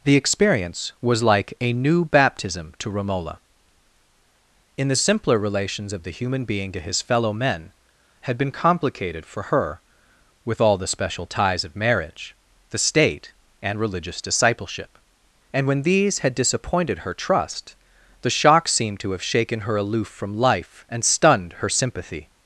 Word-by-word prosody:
The 140 0 +6
experience 140 - +2
was 120 -2 +1
like 105 -4 +3
a 120 -1 0
new 155 +8 +2
baptism 105 - +2
to 110 - -6
Romola. 100 -4 -5 1.4
In 135 0 -2
the 135 - +1
simpler 200 - +3
relations 100 0 -4
of 100 - -8
the 85 -2 -11
human 130 +1 -4
being 100 -5 -5
to 95 - -8
his 90 0 -2
fellow 115 -3 0
men 110 -8 -3 0.5
had 125 - -4
been 140 +3 -1
complicated 130 - -1
for - - -10
her - - -1 0.6
with 115 0 -5
all 105 -4 +4
the 95 - -7
special - - -4
ties - - 0
of - - -16
marriage, - - -2 0.4
the - - -5
State, - - +2 0.3
and 100 +2 -4
religious 95 -7 -5
discipleship, - - 0 0.6
and 135 +1 0
when 140 0 +1
these 195 +3 +3
had 135 -5 0
disappointed 130 +8 0
her - - -7
trust, - - -2 0.5
the - - 0
shock 155 +2 +6
seemed 105 -4 +1
to 100 - -5
have 95 -1 -6
shaken 115 +2 -1
her 105 +1 -3
aloof 105 +1 -2
from 105 +3 -9
life 125 -1 +1
and 115 -1 -3
stunned 85 -3 +5
her - - -2
sympathy. - - -3
115 Hz, 160 wpm, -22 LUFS, 100-135 Hz, 1.4 s, The